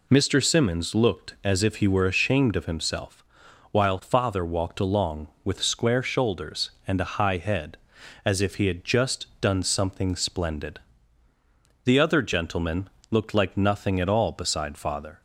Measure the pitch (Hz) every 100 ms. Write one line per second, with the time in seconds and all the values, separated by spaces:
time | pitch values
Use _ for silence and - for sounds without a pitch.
0 | _ 131 139 139 - 165 113 85 85 107
1 | 113 - - - 101 95 107 - 101 95
2 | 92 - - 135 131 90 - 80 - 82
3 | - - _ _ - - _ 104 101 95
4 | - 127 123 101 85 85 85 - 95 101
5 | 87 78 76 _ 98 - - - 117 123
6 | 123 - 123 85 76 - - _ - 95
7 | 87 - 101 92 107 98 76 - _ -
8 | - - 107 95 98 - 98 87 - 120
9 | 127 - - - 107 95 90 - 98 -
10 | 95 90 - - 85 76 76 - _ _
11 | _ _ _ _ _ _ _ _ - 131
12 | 160 165 107 90 82 87 85 82 98 _
13 | _ 110 107 104 95 - 101 101 104 92
14 | 90 110 95 - - 85 73 76 80 73
15 | 76 -